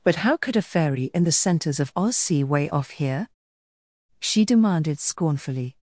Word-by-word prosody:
"But 175 -2 +3
how 235 - +2
could 260 -6 -4
a 215 - +4
fairy 140 -9 -1
in 175 0 +2
the 165 - +2
centers 155 -3 +2
of 140 -2 -3
Oz 215 +8 0
see 150 -6 +2
way 145 +2 0
off 145 -3 -3
here?" 145 - -4 0.9
she 215 -1 +3
demanded 180 - +2
scornfully. 135 -7 -3
160 Hz, 170 wpm, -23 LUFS, 140-195 Hz, 0.9 s, a